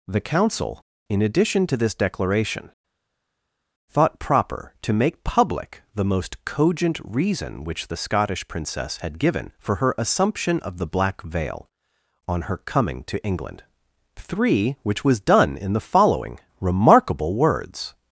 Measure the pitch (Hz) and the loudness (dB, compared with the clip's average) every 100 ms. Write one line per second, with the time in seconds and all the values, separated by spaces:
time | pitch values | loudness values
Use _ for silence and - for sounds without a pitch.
0 | - 98 - 156 220 - 57 57 _ _ | -2 -4 0 0 0 0 -6 -8 _ _
1 | _ 101 107 156 220 196 185 120 113 - | _ 0 2 2 2 2 0 0 0 0
2 | 98 - 92 104 107 - - _ _ _ | -2 0 0 0 0 -6 -12 _ _ _
3 | _ _ _ _ _ _ _ _ _ - | _ _ _ _ _ _ _ _ _ 2
4 | 156 _ - 135 - - - _ - 107 | 2 _ 0 0 2 -8 -12 _ -2 2
5 | 139 - - - 202 85 - - _ 104 | 0 -2 0 2 2 0 -8 -18 _ -2
6 | 98 95 - - - - 160 170 170 160 | 0 0 -2 -10 -8 0 2 2 -2 -2
7 | - 113 196 180 64 55 78 82 - 85 | -6 -2 -2 -2 -6 -8 -8 -8 -8 -10
8 | - 104 104 92 - 85 78 - 69 - | -2 0 0 -4 -6 -8 -8 -8 -8 -8
9 | 85 78 151 131 - _ - 101 131 - | -8 0 0 0 -8 _ -4 0 0 0
10 | 117 - 202 - - 170 - 87 82 92 | -4 0 0 0 -2 -2 -4 -6 -2 0
11 | 95 - 82 85 71 50 - _ _ _ | 0 -2 -6 -4 -4 -8 -14 _ _ _
12 | _ _ - 87 - 90 - 143 98 64 | _ _ -4 -4 -2 -6 -2 0 0 -4
13 | - 98 104 90 53 - _ _ _ _ | -8 -6 -4 -4 -6 -12 _ _ _ _
14 | _ - - 185 240 123 110 139 104 104 | _ -20 -8 -2 2 2 2 -2 -4 0
15 | 139 117 - 208 95 69 98 107 - 180 | 2 2 4 4 4 0 -2 -2 2 4
16 | 202 78 55 58 _ _ 92 92 117 240 | 4 2 -4 -12 _ _ 0 4 8 6
17 | - 76 80 107 156 80 87 - - _ | 6 -4 -2 2 2 0 -6 -14 -16 _
18 | _ | _